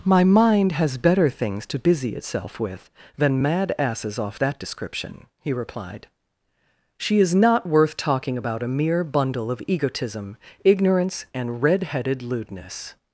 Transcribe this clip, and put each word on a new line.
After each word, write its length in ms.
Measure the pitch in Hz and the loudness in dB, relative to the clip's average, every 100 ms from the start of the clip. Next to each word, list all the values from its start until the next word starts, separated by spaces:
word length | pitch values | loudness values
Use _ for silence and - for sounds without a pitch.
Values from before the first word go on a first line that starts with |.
"My 200 | 190 185 | 4 4
mind 480 | 185 202 226 208 190 | 6 6 6 4 2
has 240 | 151 156 127 | 0 -2 0
better 320 | 170 185 151 | 2 4 2
things 360 | - 110 98 - | 0 -6 -6 -6
to 100 | 143 | -2
busy 380 | 170 160 127 | 0 0 -2
itself 440 | - - 101 - - | -6 -6 -8 -8 -6
with 300 | 107 92 _ _ - - | -8 -8 _ _ -20 -2
than 260 | 143 131 | 0 2
mad 320 | 143 175 190 - | 2 0 -2 -2
asses 400 | 135 113 110 104 | -2 -2 -6 -4
off 200 | 104 - | -6 -2
that 200 | 135 139 | -2 -2
description," 680 | - - 98 - 95 - - _ | -10 -10 -10 -8 -12 -14 -20 _
he 120 | 156 | -6
replied. 560 | 123 113 120 90 104 - _ _ _ _ _ _ _ _ _ | -4 -6 -10 -10 -14 -18 _ _ _ _ _ _ _ _ _
"She 240 | - 214 | 0 4
is 140 | 185 | 4
not 320 | 185 226 233 175 | 6 4 4 2
worth 300 | 156 156 - | 4 4 0
talking 420 | - 131 131 123 | -2 0 -2 -4
about 240 | 117 113 | -4 -4
a 60 | 120 | -4
mere 360 | 135 156 170 | -2 0 0
bundle 460 | 165 143 135 123 113 | 0 0 0 -2 -4
of 120 | 123 - | -6 -4
egotism, 680 | 180 135 - 120 107 101 104 - - | -2 -2 -4 -6 -6 -10 -14 -20 0
ignorance, 640 | 196 196 190 185 185 - - | 4 4 4 2 0 -6 -8
and 280 | 127 120 120 | -6 -4 0
red 220 | 143 185 | 2 2
headed 380 | 170 143 123 135 | 0 -4 -2 -4
lewdness. 720 | 120 120 107 95 87 - - - _ | -4 -6 -6 -12 -12 -14 -16 -20 _